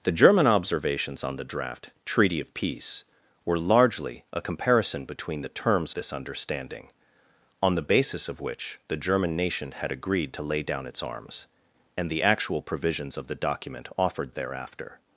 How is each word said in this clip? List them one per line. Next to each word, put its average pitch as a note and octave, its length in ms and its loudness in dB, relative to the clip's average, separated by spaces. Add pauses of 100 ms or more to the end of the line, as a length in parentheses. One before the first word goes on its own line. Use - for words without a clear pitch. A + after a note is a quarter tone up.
The F#2+ 80 2
German D3 360 8
observations D#2 760 2
on C2+ 120 -4
the - 80 -8
draft C2 480 -8 (140)
Treaty F2+ 340 4
of - 160 -8
Peace - 480 -4 (420)
were E2+ 140 2
largely G#2+ 640 2 (100)
a E2+ 80 -4
comparison F#2 640 2
between - 360 -6
the - 140 -8
terms F#2 400 2
this - 180 -4
understanding, C2+ 760 -8 (720)
on F#2 140 4
the D#2+ 160 -2
basis G#2 380 2
of C#2 120 -8
which - 460 -8
the E2 100 -4
German F2 380 0
nation E2+ 380 -2
had C#2 180 -6
agreed D2 440 -2
to D#2 100 -8
lay D2+ 180 -2
down C#2 240 -6
its - 160 -6
arms, A1+ 460 -8 (480)
and F2 120 -2
the D#2 140 -2
actual F#2+ 400 2
provisions D2+ 560 -2
of C2 80 -8
the D2 80 -6
document C#2 540 -4 (100)
offered D#2+ 360 -2
thereafter. C2 680 -10 (160)